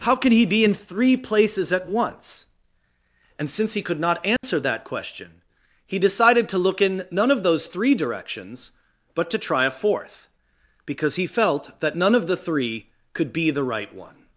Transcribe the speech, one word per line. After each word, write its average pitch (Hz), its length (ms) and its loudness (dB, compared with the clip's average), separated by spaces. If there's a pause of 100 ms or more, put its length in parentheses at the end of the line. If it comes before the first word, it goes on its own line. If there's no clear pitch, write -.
"How 247 140 2
can 247 160 2
he 226 160 6
be 214 180 2
in 208 100 4
three 254 440 0
places 214 560 2
at 180 160 -4
once?" 190 560 -4 (920)
And 147 140 -4
since 220 220 2
he 202 80 -2
could 160 180 -4
not 170 260 -2
answer 202 320 0
that 123 280 -2
question, 92 560 -12 (440)
he 190 140 -6
decided 233 500 4
to 185 140 0
look 185 160 0
in 190 320 0
none 208 180 2
of 240 140 2
those 165 240 2
three 240 280 0
directions, 110 760 -8 (420)
but 170 160 -2
to - 80 0
try 135 280 0
a 135 60 0
fourth, - 580 -4 (560)
because 143 300 -2
he 180 120 -2
felt 175 540 -2
that 160 160 -2
none 185 180 4
of 202 140 2
the 180 100 0
three 123 520 -4 (240)
could 135 200 -4
be 160 160 0
the 139 140 -2
right 110 280 -6
one. 90 220 -20 (240)